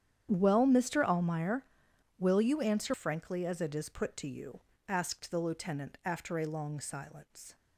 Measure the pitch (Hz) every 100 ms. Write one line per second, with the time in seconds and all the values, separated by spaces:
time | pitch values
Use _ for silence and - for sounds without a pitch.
0 | _ _ - 185 196 208 269 254 247 302
1 | 285 175 170 165 170 254 - _ _ _
2 | _ _ 185 190 226 302 220 214 - 262
3 | 160 160 - 180 175 175 160 151 151 -
4 | 214 - 143 123 139 - _ _ - 180
5 | 170 - - 170 170 160 - 143 135 -
6 | 185 170 - 165 156 156 147 147 - 139
7 | 147 151 147 - - - _